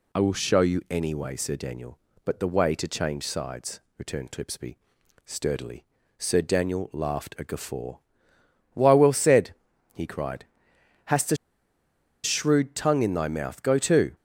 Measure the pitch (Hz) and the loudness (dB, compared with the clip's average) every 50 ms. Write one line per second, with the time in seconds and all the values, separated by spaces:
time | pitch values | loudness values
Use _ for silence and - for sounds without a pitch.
0 | _ _ _ 101 101 98 95 - - - 107 95 92 90 90 90 - _ 87 85 | _ _ _ 0 2 2 0 -2 0 2 4 4 4 4 2 -2 -4 _ -4 -2
1 | 82 78 78 73 69 65 67 67 - - 73 65 - 64 62 62 62 62 - _ | -2 -2 -4 -4 -6 -8 -8 -8 -6 -6 -6 -6 -6 -10 -10 -10 -14 -16 -18 _
2 | _ _ _ _ _ - - - 98 90 87 98 90 85 80 - - 78 - - | _ _ _ _ _ -6 -4 -2 -4 0 2 2 2 2 2 -2 -4 -8 -4 -4
3 | 85 78 73 71 - - - 80 69 65 64 60 - - - - _ _ _ - | -4 -4 -4 -6 -8 -6 -6 -6 -6 -8 -10 -12 -12 -12 -14 -14 _ _ _ -16
4 | - - - 73 65 64 - - 69 - - - - 62 - _ _ _ _ _ | -12 -8 -8 -8 -8 -10 -10 -12 -10 -10 -10 -12 -12 -14 -14 _ _ _ _ _
5 | _ _ _ _ _ - - - - 76 71 65 64 58 60 - _ _ _ _ | _ _ _ _ _ -14 -10 -4 -2 -2 -2 -2 -6 -12 -14 -16 _ _ _ _
6 | _ _ _ _ - - - 87 82 - 95 90 90 92 90 92 95 - - 78 | _ _ _ _ -6 2 2 2 2 2 0 0 0 0 -2 -4 -6 -6 -6 -6
7 | 78 76 73 73 - - - - 76 - 80 73 - - 69 64 60 64 64 _ | -4 -2 -4 -4 -6 -10 -14 -14 -10 -10 -10 -10 -8 -10 -10 -8 -8 -10 -12 _
8 | _ _ _ _ _ _ _ _ _ _ _ _ _ _ _ - 131 135 135 143 | _ _ _ _ _ _ _ _ _ _ _ _ _ _ _ 4 6 8 8 10
9 | 147 143 135 - - 156 135 117 90 - - _ _ _ _ _ _ _ _ - | 8 6 6 4 4 6 6 6 4 2 -16 _ _ _ _ _ _ _ _ -10
10 | 85 - - - 76 67 65 - - _ _ _ _ _ _ _ _ _ _ _ | -10 -8 -6 -6 -6 -6 -8 -10 -14 _ _ _ _ _ _ _ _ _ _ _
11 | _ - 147 143 - - 160 - _ _ _ _ _ _ _ _ _ _ _ _ | _ -2 -2 0 0 -2 -2 -4 _ _ _ _ _ _ _ _ _ _ _ _
12 | _ _ _ _ - - - - - 151 151 143 135 139 _ - - 156 151 139 | _ _ _ _ -6 -4 -4 -2 2 2 2 2 2 -2 _ -2 0 0 2 2
13 | 120 98 92 87 78 78 78 78 71 64 - - - 131 135 139 - - 170 143 | 2 0 0 0 -2 -2 -2 -4 -4 -6 -8 -4 0 0 2 2 2 4 4 4
14 | 90 67 - _ | 4 2 -4 _